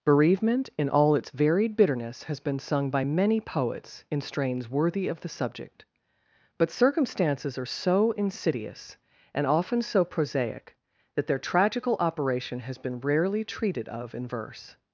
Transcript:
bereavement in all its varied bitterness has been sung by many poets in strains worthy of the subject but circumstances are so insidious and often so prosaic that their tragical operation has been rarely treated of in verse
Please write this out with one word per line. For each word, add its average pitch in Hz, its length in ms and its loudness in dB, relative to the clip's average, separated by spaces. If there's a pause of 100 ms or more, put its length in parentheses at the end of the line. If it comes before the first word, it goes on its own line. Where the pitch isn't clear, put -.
bereavement 190 760 4
in 143 100 0
all 151 240 6
its 135 160 0
varied 175 460 2
bitterness 123 480 2
has 147 160 -6
been 139 180 -2
sung 143 320 -2
by 135 160 0
many 196 380 2
poets - 680 -6
in 147 120 -2
strains 127 480 -4
worthy 165 380 0
of 160 120 -6
the - 80 -10
subject - 560 -8 (760)
but 165 120 2
circumstances 175 880 0
are 127 80 -4
so 196 480 0
insidious 156 880 -4 (340)
and 143 140 0
often 175 340 2
so 190 240 2
prosaic 127 720 -4 (380)
that 139 100 0
their 139 140 0
tragical 214 600 0
operation 135 600 -2
has 123 180 -10
been 123 220 -6
rarely 165 440 0
treated 175 460 -4
of 117 240 -8
in 123 140 -6
verse 117 500 -10 (180)